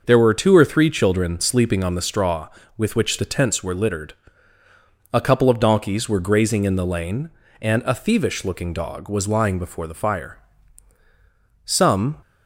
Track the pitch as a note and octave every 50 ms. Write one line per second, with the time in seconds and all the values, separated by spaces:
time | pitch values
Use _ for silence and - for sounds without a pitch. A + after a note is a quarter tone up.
0 | _ - A#2+ A#2+ A#2 A2+ G#2+ - - F#3+ G3 F3 C#3+ - - D#3+ D#3 D#3+ - -
1 | A#2 G2 F2+ F#2 F2+ E2+ E2+ E2+ - - - B2 A#2 - G#2+ F#2+ F#2 F2+ F2+ F2+
2 | - - - G#2+ G2 F2+ E2+ D#2 D#2 - - - - _ _ - A2 G2+ - A#2
3 | G#2+ - - - G2 - - - C#3 A2+ - - - F#2 F2+ F2+ G#2+ A2 F2 D#2
4 | D2+ D2 - _ _ - _ _ _ _ _ _ _ _ _ _ _ _ _ _
5 | _ _ - A#2 - - C3 - C3+ B2+ A#2+ A2 A#2 A2 A2 G#2 - G#2 G2 A2
6 | A#2+ - G#2+ F#2+ F2 G2+ G#2 G#2+ A2+ G#2+ A2+ G#2 G2+ G2 F#2+ F#2 F2+ F2+ F2+ E2+
7 | E2+ E2+ G2 B2+ D#3 E3 _ _ _ _ _ _ - A2 A2 A2+ - C3 B2+ -
8 | - G#3+ A#3 A3+ C#3+ G2 - - - G2 F2 - F2+ F2 E2 E2+ E2 - - E2
9 | E2 - G2+ G2+ F#2 G2+ G#2+ A2 A2 G#2 F#2 F2+ F2+ - - - E2+ D#2+ E2 -
10 | - G#2+ G#2 F2 C2+ C2 - - _ _ _ _ _ _ _ - _ _ _ _
11 | _ _ _ _ _ _ _ _ _ _ _ _ _ - - - F#3 D#3+ A2 F#2+
12 | G#2 C#3 D#3 - _ _ _ _ _